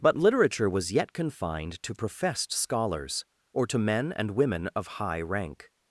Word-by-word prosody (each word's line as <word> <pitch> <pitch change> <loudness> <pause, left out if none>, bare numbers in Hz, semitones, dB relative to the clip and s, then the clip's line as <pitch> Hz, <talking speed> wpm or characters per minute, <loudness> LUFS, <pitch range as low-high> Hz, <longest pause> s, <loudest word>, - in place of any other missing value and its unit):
But 155 0 +6
literature 185 - +5
was 95 -1 -1
yet - - +2
confined 85 - -4
to - - -5
professed - - -2
scholars, 85 -12 0 0.3
or 125 - +1
to 130 - 0
men 110 +7 +1
and 110 - -2
women 110 -8 +2
of - - -5
high 80 0 -2
rank. 90 -2 -5
105 Hz, 165 wpm, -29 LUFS, 85-130 Hz, 0.3 s, But